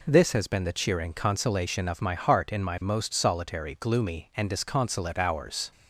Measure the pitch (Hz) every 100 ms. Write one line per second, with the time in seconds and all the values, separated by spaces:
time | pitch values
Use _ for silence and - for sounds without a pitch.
0 | - 151 175 113 - 101 87 - - 90
1 | 85 - 107 101 123 98 90 - 90 87
2 | 95 87 - 120 - 104 95 87 95 107
3 | - - 113 85 85 85 76 69 117 120
4 | 101 80 - - 101 95 - 139 117 -
5 | 85 87 90 78 - - - _